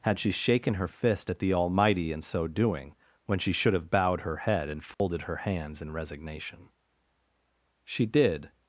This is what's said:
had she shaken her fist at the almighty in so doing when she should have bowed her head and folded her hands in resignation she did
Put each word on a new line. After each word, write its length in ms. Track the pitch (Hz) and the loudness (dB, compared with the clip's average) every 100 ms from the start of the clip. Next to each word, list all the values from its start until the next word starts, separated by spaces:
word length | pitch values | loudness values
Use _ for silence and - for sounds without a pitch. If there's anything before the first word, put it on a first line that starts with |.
had 180 | 117 98 | 0 0
she 120 | 107 | 0
shaken 440 | - - 123 123 | 0 2 2 2
her 120 | 95 90 | -2 -4
fist 440 | - 120 101 - | 0 0 0 -2
at 100 | 90 | -2
the 140 | 98 | 2
almighty 580 | 90 87 92 107 92 80 | 2 2 4 4 4 0
in 100 | 78 | -4
so 260 | - 90 82 | -4 -2 -2
doing 480 | 82 113 76 69 - _ _ - | 0 0 0 -8 -18 _ _ -4
when 120 | 98 | -2
she 140 | - | 0
should 220 | - 117 | 2 2
have 160 | 92 85 | 2 2
bowed 320 | 98 92 87 | 2 2 0
her 160 | 82 78 | -4 -4
head 300 | - 101 73 | 0 0 -2
and 160 | 76 | -8
folded 380 | - - 98 85 | -10 -4 -2 -2
her 160 | - 80 | -6 -6
hands 440 | 104 90 76 76 | -2 -4 -6 -10
in 100 | 78 | -8
resignation 760 | 78 78 73 78 76 - 98 92 _ _ _ _ _ _ _ _ _ _ _ | -8 -8 -10 -10 -10 -12 -14 -20 _ _ _ _ _ _ _ _ _ _ _
she 220 | - - 110 | -10 0 2
did 440 | 147 123 76 - _ | 6 4 2 -8 _